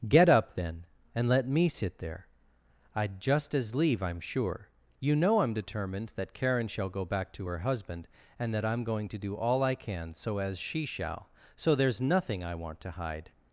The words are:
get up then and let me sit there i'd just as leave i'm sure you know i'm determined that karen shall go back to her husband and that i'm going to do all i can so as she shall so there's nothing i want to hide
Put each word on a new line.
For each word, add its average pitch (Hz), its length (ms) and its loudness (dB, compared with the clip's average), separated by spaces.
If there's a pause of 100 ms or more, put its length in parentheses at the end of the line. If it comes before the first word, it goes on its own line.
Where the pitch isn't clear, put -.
get 160 220 8
up 120 260 6
then 82 300 -4 (280)
and 120 160 0
let 123 180 4
me 160 220 2
sit - 300 -4
there - 280 -10 (680)
i'd 101 240 -2
just 139 340 0
as 117 220 0
leave 139 260 2
i'm 87 180 -2
sure 98 500 -4 (300)
you 147 160 2
know 190 260 4
i'm 120 120 0
determined 104 640 -4
that 95 180 -6
karen 127 340 0
shall 101 220 -4
go 95 160 -4
back 95 280 -4
to 95 140 -8
her 87 120 -4
husband 95 480 -4 (320)
and 113 160 -2
that 107 100 0
i'm 113 200 -2
going 107 240 -2
to 104 100 -6
do 98 160 -4
all 127 260 2
i 131 140 2
can 82 400 -6
so 104 240 -4
as 98 180 -2
she - 280 -4
shall 82 440 -6 (280)
so 160 180 2
there's 127 260 2
nothing 127 440 0
i 85 100 -2
want 82 260 -8
to 92 100 -8
hide 80 400 -6 (220)